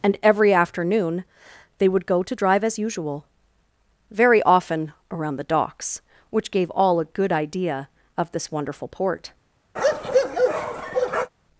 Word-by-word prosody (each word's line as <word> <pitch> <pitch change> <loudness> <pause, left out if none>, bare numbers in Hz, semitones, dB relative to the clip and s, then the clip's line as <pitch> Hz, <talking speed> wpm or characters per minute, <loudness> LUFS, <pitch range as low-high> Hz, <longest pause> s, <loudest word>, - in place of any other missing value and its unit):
And 200 -1 +3
every 215 -1 +7
afternoon 175 +1 +1 0.5
they 195 - +4
would 190 -1 +1
go 180 -1 +1
to 255 - -6
drive 200 -2 +3
as 225 0 -1
usual, 165 -10 -5 0.9
very 230 0 +6
often 165 -4 +3 0.2
around 155 -4 -5
the 145 - -6
docks, 160 0 -2 0.3
which 220 -1 -2
gave 185 -4 0
all 185 -3 +3
a 165 - -2
good 195 +5 -2
idea 155 -3 -2 0.3
of 170 -2 -2
this 170 -2 -6
wonderful 145 -2 -6
port. 185 -2 -4
180 Hz, 130 wpm, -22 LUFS, 160-200 Hz, 0.9 s, every